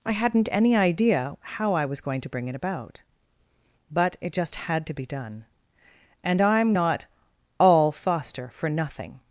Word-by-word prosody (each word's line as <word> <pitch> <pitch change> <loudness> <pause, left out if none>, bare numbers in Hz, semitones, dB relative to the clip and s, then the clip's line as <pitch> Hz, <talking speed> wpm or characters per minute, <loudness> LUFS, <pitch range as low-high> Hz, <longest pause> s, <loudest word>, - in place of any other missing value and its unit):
I 225 - 0
hadn't 225 0 +2
any 230 +4 +4
idea 185 - +2
how 215 -2 -3
I 155 -4 +1
was 140 0 -3
going 135 -2 -5
to - - -9
bring 125 -1 -6
it 125 - -7
about; 185 +5 -7 0.9
but 175 +3 +1
it 175 - -6
just 175 -4 0
had 160 -2 -3
to 155 - -5
be 135 -2 -8
done, 120 -5 -10 0.8
and 180 +2 +1
I'm 220 +2 +4
not 170 -4 +1 0.5
"all 165 -5 +7
Foster" 145 -7 -3
for 160 - -4
nothing. 150 -4 -6
170 Hz, 170 wpm, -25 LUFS, 140-200 Hz, 0.9 s, all